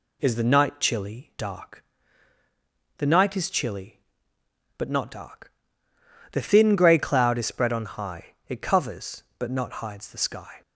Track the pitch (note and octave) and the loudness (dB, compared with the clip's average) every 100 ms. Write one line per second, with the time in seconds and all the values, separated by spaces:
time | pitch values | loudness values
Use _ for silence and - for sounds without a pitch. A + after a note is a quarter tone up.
0 | _ _ C#3 A2+ A#2 C#3+ C#3+ - - A2+ | _ _ -2 2 4 4 2 -2 -2 -2
1 | G2 A2+ - - G#2 F2+ - - _ _ | -6 -12 -16 -10 -8 -8 -14 -20 _ _
2 | _ _ _ _ _ _ _ _ _ _ | _ _ _ _ _ _ _ _ _ _
3 | C#3+ E3+ G3 G3 E3 - B2 G2+ G2 _ | 2 4 2 0 -4 -4 -4 -6 -12 _
4 | _ _ _ _ _ _ _ - C3 C#3 | _ _ _ _ _ _ _ -8 -4 -2
5 | A2 G#2+ F2 - - _ _ _ _ _ | -4 -12 -14 -16 -20 _ _ _ _ _
6 | _ - - D3 - G#3 A3 G3 F3 E3 | _ -20 -8 -8 4 6 6 6 6 6
7 | - C3+ A#2+ A#2+ A2+ - A#2+ A#2 A2 - | 4 2 2 0 -4 -2 0 0 -6 -8
8 | G2+ E2+ - _ _ B2+ - F#3+ C3 F2 | -8 -10 -16 _ _ -8 0 0 0 -10
9 | - - _ _ A#2 C3 A#2+ - A2 G2+ | -12 -16 _ _ -4 -4 -6 -8 -10 -10
10 | - - - F#2+ F2 - _ | -14 -6 -6 -6 -14 -20 _